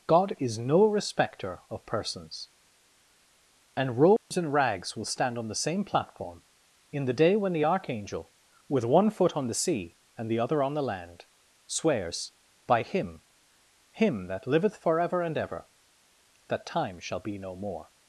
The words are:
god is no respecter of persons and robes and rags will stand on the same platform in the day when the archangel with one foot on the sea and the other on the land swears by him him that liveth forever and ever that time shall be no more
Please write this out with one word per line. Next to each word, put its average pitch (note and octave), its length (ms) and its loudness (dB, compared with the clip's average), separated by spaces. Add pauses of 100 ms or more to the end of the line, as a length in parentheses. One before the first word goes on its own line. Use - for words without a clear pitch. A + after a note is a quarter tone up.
god G3 320 4
is A#2 200 -2
no D3 280 4
respecter C#3+ 800 -2
of - 160 -12
persons - 640 -8 (1300)
and A2+ 220 -2
robes F#3+ 360 6
and E3 160 -2
rags B2 460 0
will A2 80 -6
stand B2 320 -2
on A#2 100 -6
the G#2 80 -6
same F#3 300 -2
platform F2 580 -6 (480)
in C#3+ 140 -4
the B2+ 80 0
day D#3+ 220 6
when G3 180 0
the D3+ 120 2
archangel A2+ 680 -2 (360)
with C3 160 2
one E3+ 260 6
foot F3+ 260 2
on C3+ 120 -2
the A2 60 -4
sea G2+ 440 -2 (200)
and A2+ 120 -6
the A2+ 100 2
other C#3+ 240 0
on C#3 100 -2
the D3+ 80 -2
land F#2 440 -6 (400)
swears G#2+ 680 -2 (340)
by A#2 160 4
him G2 400 -6 (680)
him G#2 360 0
that F#2+ 200 -6
liveth E3 300 2
forever F3 440 0
and E3 140 -2
ever F#2+ 320 -6 (800)
that - 180 -4
time A2+ 320 -4
shall F#2 220 -8
be G2+ 180 -8
no F#2+ 160 -10
more F#2 380 -10 (160)